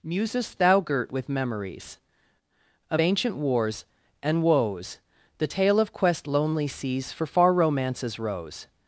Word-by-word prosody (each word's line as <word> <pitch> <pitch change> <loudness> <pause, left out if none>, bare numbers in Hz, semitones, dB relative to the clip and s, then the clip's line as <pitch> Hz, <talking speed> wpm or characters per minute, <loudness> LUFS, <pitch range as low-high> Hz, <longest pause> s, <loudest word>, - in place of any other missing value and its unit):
Musest 215 +8 -3
thou 185 +1 +6
girt 140 -9 -2
with 130 0 -5
memories 120 -9 -5 0.9
Of 160 +1 +2
ancient 195 +8 +2
wars 120 -7 -1 0.4
and 155 +3 +1
woes 115 - +1 0.4
The 155 - -1
tale 195 +7 +3
of 220 - +1
quest 175 -4 0
lonely 150 +1 0
seas 130 -1 -5
For 160 - -4
far 180 +4 +5
Romance's 130 -8 0
rose? 95 -8 -7
150 Hz, 135 wpm, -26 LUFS, 125-180 Hz, 0.9 s, thou